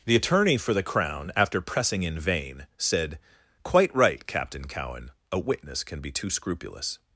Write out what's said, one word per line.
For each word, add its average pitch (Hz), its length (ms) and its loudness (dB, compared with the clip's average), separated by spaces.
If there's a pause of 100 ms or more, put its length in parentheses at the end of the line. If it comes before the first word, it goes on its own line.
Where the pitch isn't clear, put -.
The 117 100 4
attorney 175 420 4
for 110 160 0
the 98 80 4
Crown, 76 540 -2
after 101 260 2
pressing 107 400 0
in 80 180 -2
vain, 71 460 -2 (120)
said, 80 420 -2 (440)
"Quite 180 320 4
right, 104 320 4
Captain 67 400 -6
Cowen; 64 440 -8 (200)
a 95 80 0
witness 78 440 -4
can 76 180 -10
be 69 100 -8
too - 180 -6
scrupulous." - 720 -6 (160)